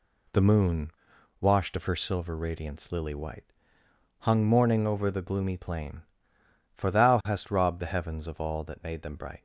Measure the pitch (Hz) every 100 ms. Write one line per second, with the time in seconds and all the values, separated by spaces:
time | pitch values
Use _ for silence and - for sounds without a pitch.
0 | _ _ _ 101 98 107 92 82 76 _
1 | _ _ _ _ 98 101 90 - - 87
2 | - 92 85 80 82 80 78 71 - 87
3 | 78 73 78 - _ _ _ _ _ _
4 | _ _ - 110 107 120 120 113 107 104
5 | 101 95 90 98 95 92 - 85 76 69
6 | - _ _ _ _ _ _ - 98 101
7 | 123 120 104 101 - 101 90 90 85 92
8 | 82 80 80 78 80 78 76 - 82 80
9 | 76 76 76 90